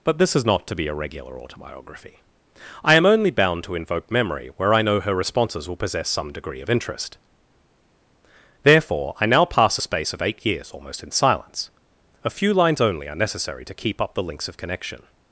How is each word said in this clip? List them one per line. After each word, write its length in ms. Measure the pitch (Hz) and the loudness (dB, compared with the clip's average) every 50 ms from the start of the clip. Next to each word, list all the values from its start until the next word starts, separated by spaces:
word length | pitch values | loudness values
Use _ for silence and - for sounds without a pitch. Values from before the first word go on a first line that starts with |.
| _ | _
But 140 | - 160 | -2 2
this 180 | 156 185 - - | 2 2 2 2
is 100 | 147 117 | 0 2
not 220 | 110 101 87 - | 2 2 2 0
to 80 | - - | -6 -6
be 120 | 78 78 | -4 -4
a 80 | 76 76 | -4 -4
regular 440 | 76 76 76 - 69 64 64 65 62 | -6 -6 -8 -10 -12 -14 -14 -14 -14
autobiography: 840 | 60 62 - - - 71 67 67 65 - - - - - _ _ _ _ _ _ _ _ _ - - - - - - | -14 -16 -18 -18 -16 -16 -16 -16 -16 -18 -18 -18 -20 -20 _ _ _ _ _ _ _ _ _ -20 -20 -20 -18 -2 4
I 120 | 156 156 | 6 6
am 100 | 160 170 | 8 8
only 240 | 196 220 220 214 185 | 6 6 6 4 0
bound 340 | 123 - 98 92 85 85 82 | 2 2 2 2 2 -2 -4
to 100 | - 90 | -6 -6
invoke 340 | 85 82 - 87 82 - _ | -6 -4 -2 -4 -4 -2 _
Memory 400 | 107 123 117 92 76 67 60 65 - | 0 0 0 0 -4 -6 -8 -14 -6
where 160 | - 92 101 110 | 0 2 4 4
I 80 | 110 | 4
know 180 | 110 107 104 101 | 4 4 2 2
her 140 | 85 101 98 | 2 0 0
responses 560 | 92 92 - - 127 117 107 - - - 90 | 0 -2 -2 0 0 0 0 -2 -8 -8 -8
will 80 | 87 | -8
possess 320 | - 107 92 - 85 80 - | -6 -6 -4 -4 -4 -4 -4
some 240 | - - 76 73 71 | -4 -4 -6 -8 -12
degree 260 | 85 - 80 67 65 | -10 -10 -10 -10 -8
of 120 | 71 101 | -2 0
interest; 480 | 120 117 - - - - - - - _ _ _ _ _ _ _ _ _ _ _ _ _ _ _ _ _ _ _ _ _ _ _ _ - _ _ _ _ | 0 0 0 -4 -10 -10 -12 -12 -14 _ _ _ _ _ _ _ _ _ _ _ _ _ _ _ _ _ _ _ _ _ _ _ _ -20 _ _ _ _
therefore 500 | _ 143 151 160 - - 92 73 69 71 - - | _ 6 6 6 4 0 -4 -4 -4 -6 -2 -2
I 60 | 107 | 2
now 180 | 110 123 147 175 | 4 4 4 4
pass 320 | - - - 117 98 - | 4 4 4 4 4 4
a 60 | - | -2
space 320 | - - - 82 78 - | -4 -4 -4 -4 -4 -6
of 100 | - 90 | -6 -4
eight 220 | 90 101 113 - - | -4 -4 -4 -2 -2
years 260 | 117 92 73 - - | -2 -2 -2 -6 -14
almost 320 | - 73 71 69 71 - | -16 -14 -12 -12 -12 -12
in 80 | - 76 | -12 -6
silence: 640 | - - 143 131 113 67 - - - - - - _ _ _ _ _ _ _ _ _ _ | -2 2 2 2 2 2 -4 -12 -12 -12 -12 -12 _ _ _ _ _ _ _ _ _ _
a 80 | - 117 | -8 -8
few 240 | - - 190 208 208 | -4 -2 0 2 4
lines 260 | 185 170 165 156 - | 4 4 2 4 2
only 280 | 120 110 87 76 71 73 | 2 0 0 -2 -8 -10
are 120 | 73 80 | -4 -4
necessary 440 | 107 104 - 92 - - 71 64 64 | -4 -4 -2 -8 -8 -8 -10 -12 -12
to 180 | - 98 - | -14 -14 -6
keep 180 | - 117 - - | -6 -6 -4 -4
up 140 | 107 - _ | -6 -4 _
the 80 | 101 | -6
links 240 | 95 82 76 - - | -6 -6 -8 -8 -10
of 100 | - - | -12 -10
connection. 460 | - - 85 90 - - - - 64 _ _ _ _ _ _ | -10 -8 -8 -8 -8 -8 -12 -14 -14 _ _ _ _ _ _